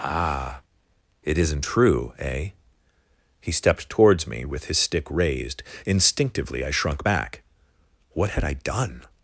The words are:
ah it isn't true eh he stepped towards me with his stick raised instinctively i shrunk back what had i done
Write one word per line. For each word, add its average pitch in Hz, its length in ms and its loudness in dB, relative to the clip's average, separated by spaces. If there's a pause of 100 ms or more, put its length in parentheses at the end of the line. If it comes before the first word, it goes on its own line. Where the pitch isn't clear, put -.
ah 67 580 -2 (600)
it 78 160 0
isn't 76 260 0
true 69 560 2
eh 69 340 -4 (880)
he - 100 -6
stepped - 380 0
towards 101 380 6
me 58 180 -8
with 69 200 -8
his - 120 -2
stick - 320 -2
raised 71 540 -2 (220)
instinctively 95 800 0
i 71 60 -4
shrunk 76 340 -2
back 76 420 -2 (680)
what 98 220 0
had 90 120 0
i 73 120 -2
done 69 500 -4 (180)